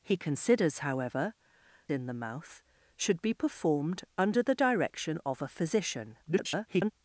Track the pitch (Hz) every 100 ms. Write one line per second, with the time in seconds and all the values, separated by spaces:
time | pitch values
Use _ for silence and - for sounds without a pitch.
0 | - 190 160 139 - 233 170 - 147 131
1 | 123 131 180 - _ _ _ - - 139
2 | 123 123 113 127 - - _ _ _ -
3 | - 175 220 226 311 - 170 147 151 180
4 | - - 196 233 240 269 262 226 139 -
5 | - 156 139 131 139 - 165 220 170 123
6 | 110 113 - 165 - 175 220 185 208 _